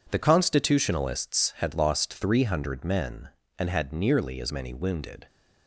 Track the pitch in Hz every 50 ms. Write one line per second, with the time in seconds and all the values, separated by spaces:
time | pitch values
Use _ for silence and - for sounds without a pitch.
0 | _ - - 95 - 151 160 180 180 - - 151 - - 147 139 - - 90 76
1 | 69 65 62 - - _ - - - - - - - 78 80 82 78 76 73 -
2 | - - - - - 95 110 127 131 104 95 78 69 69 65 65 - 85 98 95
3 | 78 60 57 55 62 - _ _ _ _ _ - 90 87 92 82 71 67 76 80
4 | 95 113 147 131 82 64 65 65 60 - 73 69 65 62 62 67 87 92 92 78
5 | 71 - 50 - - - _ _ _ _ _ _ _